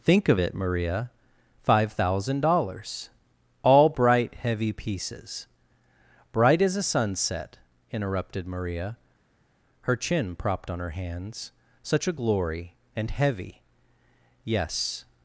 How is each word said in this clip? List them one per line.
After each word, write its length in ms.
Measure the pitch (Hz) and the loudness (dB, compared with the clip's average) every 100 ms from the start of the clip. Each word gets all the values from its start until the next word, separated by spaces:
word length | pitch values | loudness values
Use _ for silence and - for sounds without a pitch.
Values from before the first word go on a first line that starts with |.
Think 260 | - 190 196 | 4 4 4
of 120 | 101 | 2
it, 160 | 87 | 2
Maria, 560 | 85 95 90 85 92 123 _ _ _ _ _ - | -2 -2 0 0 -2 -6 _ _ _ _ _ 2
five 280 | 110 107 | 4 2
thousand 460 | - 92 98 104 139 | 0 0 0 -2 -2
dollars, 720 | 151 175 104 92 - - - _ _ _ _ _ | 2 0 -2 -8 -12 -14 -16 _ _ _ _ _
all 260 | 123 139 151 | 6 8 6
bright, 460 | 147 120 123 120 - | 4 4 4 2 -4
heavy 360 | 120 110 110 | -4 -2 -2
pieces" 760 | - - 95 - - - - - _ _ _ _ _ _ _ _ | -2 -6 -6 -8 -12 -14 -16 -16 _ _ _ _ _ _ _ _
"Bright 300 | 113 120 165 | 4 6 6
as 140 | 190 190 | 4 0
a 80 | |
sunset," 760 | - 143 107 95 - 82 - - _ _ _ | -2 0 0 -2 -4 -6 -10 -18 _ _ _
interrupted 540 | 113 101 95 - 98 90 | -4 -2 -2 -4 -8 -6
Maria, 500 | 90 90 85 95 120 _ _ _ _ _ _ _ _ | -6 -4 -4 -6 -8 _ _ _ _ _ _ _ _
her 120 | - | -2
chin 400 | 123 - 175 98 | -2 0 -2 -2
propped 340 | 85 107 92 - | -4 -4 -4 -6
on 120 | 87 | -6
her 80 | 87 | -6
hands. 640 | 87 90 87 98 - - _ _ _ | -6 -8 -8 -10 -12 -16 _ _ _
"Such 280 | - 151 - | -2 -2 0
a 100 | 156 | -2
glory, 560 | 117 101 85 82 87 _ _ - | 0 2 0 -4 -10 _ _ -6
and 140 | 110 | -4
heavy. 500 | - 143 104 95 - _ _ _ _ _ _ _ _ | 0 0 -2 -10 -16 _ _ _ _ _ _ _ _
Yes 600 | 110 110 82 - - - - _ | -2 -2 -2 -4 -6 -10 -18 _